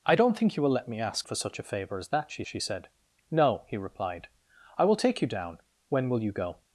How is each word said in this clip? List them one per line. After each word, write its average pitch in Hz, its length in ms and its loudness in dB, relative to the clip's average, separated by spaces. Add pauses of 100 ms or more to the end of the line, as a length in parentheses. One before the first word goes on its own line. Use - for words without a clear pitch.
"I 156 100 6
don't 226 220 4
think 220 180 2
you 151 80 0
will 143 60 4
let 127 180 0
me 113 120 -6
ask 107 280 -4
for 113 120 -6
such - 240 -6
a - 40 -10
favour 98 340 -6
as 90 100 -8
that," 151 240 -2
she 107 160 -8
she - 120 -8
said. 92 300 -6 (420)
"No;" 143 360 4
he 117 100 -6
replied. 92 520 -6 (480)
"I 160 80 4
will 208 120 6
take 247 240 0
you 156 60 0
down. 90 320 -6 (300)
When 131 200 0
will 120 140 2
you 104 100 -2
go?" 87 240 -4 (180)